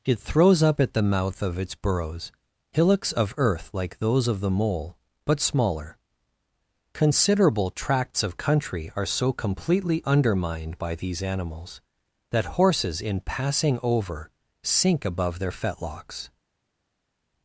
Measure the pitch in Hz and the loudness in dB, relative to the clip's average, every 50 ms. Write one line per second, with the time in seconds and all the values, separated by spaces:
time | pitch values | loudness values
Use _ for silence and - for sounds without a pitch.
0 | _ 139 123 - - - - 151 175 190 190 151 156 156 151 - 135 - - 113 | _ 0 0 0 -2 0 4 6 8 8 8 6 6 2 4 2 0 0 2 0
1 | 104 101 98 95 92 95 90 - 101 95 87 90 95 - - _ - 101 92 87 | 2 2 2 2 0 -2 -2 -2 -4 -4 -2 -4 -6 -6 -8 _ -2 0 0 0
2 | 82 80 85 85 - - _ _ _ _ _ _ _ _ - 151 165 180 202 196 | -2 -4 -6 -8 -10 -12 _ _ _ _ _ _ _ _ 0 2 4 4 4 2
3 | - - - 120 110 101 - - 139 113 90 80 - - - 95 92 90 - _ | 0 -4 0 0 -2 -2 0 0 2 2 2 0 -6 -6 -4 -4 -4 -4 -4 _
4 | 110 110 120 135 120 120 107 95 101 98 92 98 110 110 92 80 78 82 - _ | 0 2 2 2 2 0 -2 0 0 0 0 2 0 0 -2 -2 -6 -8 -12 _
5 | _ _ _ _ _ - 151 147 - - - 139 120 98 80 78 76 80 - _ | _ _ _ _ _ -2 0 0 0 0 0 2 0 0 0 -4 -8 -12 -16 _
6 | _ _ _ _ _ _ _ _ _ _ _ _ _ _ _ _ _ _ _ - | _ _ _ _ _ _ _ _ _ _ _ _ _ _ _ _ _ _ _ 2
7 | 151 151 143 - - - 202 196 202 156 113 104 95 92 _ - - - 139 127 | 2 2 4 4 2 2 4 4 4 4 4 2 -2 -2 _ -6 -2 0 0 0
8 | 127 - - - - 92 87 - - - 151 151 - - - 85 80 - - 101 | 0 -2 -4 -4 -4 -4 -6 -4 0 2 2 2 0 -2 -6 -6 -6 -6 -4 -4
9 | 98 - - - 123 131 131 - - 101 95 - - - 175 196 190 175 160 165 | -4 -2 -2 0 0 -2 -2 -2 -4 -4 -4 -4 0 0 0 0 0 -2 -2 -2
10 | - - 139 143 135 117 101 92 87 82 82 80 80 80 85 - 87 85 85 82 | 0 2 2 4 4 4 2 2 0 -2 -4 -6 -6 -8 -6 -6 -4 -6 -4 -4
11 | 92 92 87 82 95 95 95 95 90 82 80 80 85 - - - _ _ _ _ | -4 -6 -4 -4 -4 -4 -4 -4 -4 -6 -8 -10 -12 -14 -16 -20 _ _ _ _
12 | _ _ _ _ _ _ - 117 104 - - - 185 190 170 - - 92 80 87 | _ _ _ _ _ _ -2 -2 -2 -2 0 2 4 4 4 2 -2 -4 -4 -4
13 | - 110 101 95 _ - - - 131 143 139 - - 151 131 117 - 120 120 117 | -4 -4 -4 -4 _ -6 -6 -4 -4 -2 -2 0 0 0 0 0 0 0 0 0
14 | 101 90 80 78 80 - _ _ _ _ _ _ - - - - - 185 180 143 | -2 -4 -8 -10 -10 -14 _ _ _ _ _ _ -6 -2 0 2 2 2 2 2
15 | - 98 90 92 90 90 87 87 95 90 - - - 104 - - 80 73 73 - | -2 -4 -2 0 -2 -2 -2 -2 -6 -6 -4 -4 -4 -6 -4 -4 -8 -8 -8 -10
16 | - - - - - - _ _ _ _ _ _ _ _ _ _ _ _ _ _ | -14 -14 -14 -14 -14 -14 _ _ _ _ _ _ _ _ _ _ _ _ _ _
17 | _ _ _ _ _ _ _ _ | _ _ _ _ _ _ _ _